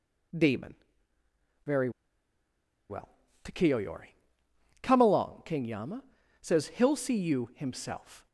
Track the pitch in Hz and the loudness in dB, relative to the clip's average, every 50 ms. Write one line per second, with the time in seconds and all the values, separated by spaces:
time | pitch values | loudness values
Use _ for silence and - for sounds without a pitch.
0 | _ _ _ _ _ _ - 165 165 147 123 - - - - _ _ _ _ _ | _ _ _ _ _ _ 0 2 4 4 4 0 -6 -14 -20 _ _ _ _ _
1 | _ _ _ _ _ _ _ _ _ _ _ _ _ 143 143 135 131 127 - _ | _ _ _ _ _ _ _ _ _ _ _ _ _ -2 0 0 0 -2 -4 _
2 | _ _ _ _ _ _ _ _ _ _ _ _ _ _ _ _ _ - 101 - | _ _ _ _ _ _ _ _ _ _ _ _ _ _ _ _ _ -12 -12 -12
3 | - - _ _ _ _ _ _ _ - - - 185 156 135 113 98 82 80 - | -12 -14 _ _ _ _ _ _ _ -16 -2 0 2 2 2 0 -2 -6 -10 -12
4 | - - _ _ _ _ _ _ _ _ _ _ _ _ _ _ - - 262 254 | -16 -20 _ _ _ _ _ _ _ _ _ _ _ _ _ _ 0 2 4 6
5 | 240 214 180 135 98 90 90 - - - 170 143 123 113 110 98 107 139 208 262 | 6 6 6 4 2 -2 -6 -18 -8 -6 -4 -4 -4 -4 -6 -8 -8 -8 -10 -12
6 | - _ _ _ _ _ _ _ - - 185 160 143 - - - 240 277 302 262 | -14 _ _ _ _ _ _ _ -2 0 2 2 2 -2 0 2 2 2 2 0
7 | - - 247 208 180 165 143 127 120 - - - 156 131 120 - - - - 123 | -2 -4 -2 -2 0 0 0 0 -2 -6 -8 -8 -8 -8 -8 -8 -10 -10 -10 -10
8 | - - - - _ _ | -12 -20 -20 -20 _ _